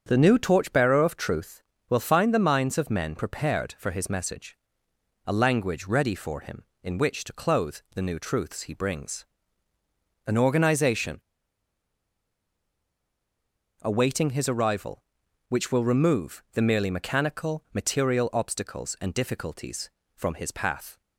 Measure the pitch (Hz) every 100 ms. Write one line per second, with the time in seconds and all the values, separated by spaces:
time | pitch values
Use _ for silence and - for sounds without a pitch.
0 | - 127 160 240 - 185 - 139 123 139
1 | 160 - - 82 - - _ _ _ 123
2 | - 160 220 226 175 139 131 123 151 104
3 | 80 78 110 - 151 104 - - 101 90
4 | - 95 - - - _ _ _ _ _
5 | _ _ - 104 127 123 95 80 92 123
6 | 135 92 - 73 - - _ _ 90 90
7 | 147 - - - - 147 78 - _ -
8 | 92 82 - 127 85 - - 78 98 80
9 | 65 - - _ _ _ _ _ _ _
10 | _ _ - 107 131 151 160 151 143 110
11 | - 73 _ _ _ _ _ _ _ _
12 | _ _ _ _ _ _ _ _ _ _
13 | _ _ _ _ _ _ _ _ 110 107
14 | 127 - 151 131 139 117 110 104 110 -
15 | _ _ _ _ _ 123 - 127 117 123
16 | 170 127 76 - _ - 113 110 98 90
17 | - 135 147 - 160 156 _ 104 - -
18 | 135 123 120 117 - - 98 - 64 -
19 | 95 87 127 - 80 - 64 - - _
20 | _ _ 92 80 87 - 95 71 - -
21 | _